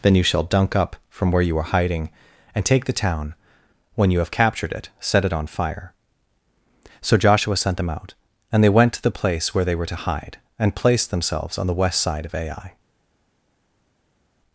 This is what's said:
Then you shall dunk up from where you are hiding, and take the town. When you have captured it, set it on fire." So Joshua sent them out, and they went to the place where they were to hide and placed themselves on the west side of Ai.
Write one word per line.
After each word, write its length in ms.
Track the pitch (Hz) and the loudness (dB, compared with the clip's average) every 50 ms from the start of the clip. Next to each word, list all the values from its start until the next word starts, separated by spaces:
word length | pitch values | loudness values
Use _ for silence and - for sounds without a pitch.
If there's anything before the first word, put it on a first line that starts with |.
Then 140 | - 101 95 | 6 6 6
you 80 | 92 87 | 6 4
shall 200 | - - 82 82 | 2 0 -2 0
dunk 320 | - - 98 98 92 - | 0 2 2 2 2 0
up 200 | 101 90 - - - _ | -2 -2 -2 -4 -20 _
from 240 | _ _ - 98 90 | _ _ -2 -2 0
where 100 | 90 90 | 2 2
you 160 | 90 87 80 | 2 0 0
are 180 | 78 80 - - | -2 -2 0 0
hiding, 340 | 90 90 87 87 80 80 - _ _ _ _ _ _ _ _ _ | 0 0 0 -2 -4 -6 -8 _ _ _ _ _ _ _ _ _
and 100 | 107 95 | -4 0
take 200 | - 131 131 131 | 2 2 2 2
the 80 | - - | -2 -4
town. 420 | - - 95 82 78 76 76 76 _ _ _ _ _ _ _ _ _ _ _ _ | -2 -2 -2 -2 -2 -6 -8 -10 _ _ _ _ _ _ _ _ _ _ _ _
When 140 | - 101 95 | 0 2 2
you 100 | 90 85 | 4 2
have 120 | 82 - | 0 -2
captured 400 | - - 117 110 - - - - | 0 2 2 2 2 -4 -8 -6
it, 180 | - - - - _ _ | -8 -10 -10 -16 _ _
set 260 | - - - 101 92 | -6 0 0 2 2
it 80 | 92 90 | 2 -2
on 120 | 80 78 | -4 -6
fire." 480 | 78 - - 87 78 78 - 92 92 _ _ _ _ _ _ _ _ _ _ _ _ _ _ _ _ _ _ _ - - _ | -6 -6 -6 -4 -4 -6 -8 -12 -16 _ _ _ _ _ _ _ _ _ _ _ _ _ _ _ _ _ _ _ -20 -20 _
So 160 | - - 113 | 0 2 2
Joshua 400 | 101 - 101 104 104 - 107 101 | 4 6 4 4 4 2 -2 -2
sent 200 | 90 - 98 90 | -2 -2 -2 -2
them 120 | - 90 85 | -2 -4 -4
out, 240 | 76 80 - - - _ _ _ _ _ _ _ | -6 -8 -10 -16 -20 _ _ _ _ _ _ _
and 120 | - 107 107 | 2 4 6
they 60 | 104 | 6
went 240 | 98 113 120 120 - | 8 6 6 4 2
to 80 | - | -2
the 100 | - 120 | -4 -4
place 420 | - - - 98 85 80 - - - | -2 0 -2 -2 -2 -2 -6 -4 -2
where 120 | 95 90 | -2 0
they 100 | 87 87 | 0 -2
were 100 | 85 85 | -2 -4
to 100 | - 87 | -6 -8
hide 440 | 82 - 90 78 76 - - - - _ _ _ - | -8 -6 -6 -6 -6 -8 -12 -20 -20 _ _ _ 0
and 180 | 110 101 - | 0 0 0
placed 340 | - - 123 123 113 - - | 2 2 2 2 2 0 -2
themselves 480 | - 87 - - 85 78 - - - - | -4 -4 -4 -4 -4 -4 -6 -6 -6 -4
on 80 | 95 | -4
the 80 | 92 87 | -2 0
west 260 | 87 95 90 - - | 0 0 0 0 -2
side 260 | - - 76 78 78 | -4 -4 -4 -6 -8
of 80 | 82 - | -8 -6
Ai. 400 | 80 82 76 73 - 95 95 _ _ _ _ _ _ _ _ _ _ _ _ _ _ _ _ _ _ _ _ _ _ _ _ _ _ _ _ _ _ _ _ _ _ _ _ | -6 -6 -6 -8 -12 -14 -16 _ _ _ _ _ _ _ _ _ _ _ _ _ _ _ _ _ _ _ _ _ _ _ _ _ _ _ _ _ _ _ _ _ _ _ _